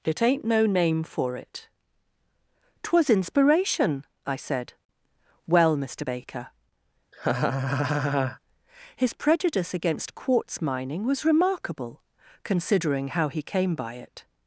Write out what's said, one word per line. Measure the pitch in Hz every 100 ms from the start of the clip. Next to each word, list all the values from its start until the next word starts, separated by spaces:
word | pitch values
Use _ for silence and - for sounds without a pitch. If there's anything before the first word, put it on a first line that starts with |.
It | - 156
ain't | 233 269
no | 226 226
name | 220 185 170 160
for | 160 - 127 123
it. | - - - _ _ _ _ _ _ _ _ _ _ _
'Twas | - 339 302
inspiration!" | 196 180 285 277 320 392 - 208 139 - _
I | -
said, | 131 - 135 - _ _ _ _ _ _ _
"Well, | - 170 165 147
Mister | 135 -
Baker, | 127 123 - 127 123 _ _ _ _ _ _ - 143 123 131 131 131 127 143 147 139 139 131 - _ _ _ - - -
his | 254
prejudice | - - 320 339 - 170
against | 175 170 147 - -
quartz | - 165 - -
mining | 151 131 131 165 226
was | 277
remarkable, | 311 311 370 381 - 165 120 127 _ _ _ _
considering | - 185 - 196 165 139 135
how | 170 151
he | 160
came | - 190 185 147
by | 117
it. | 123 - - _ _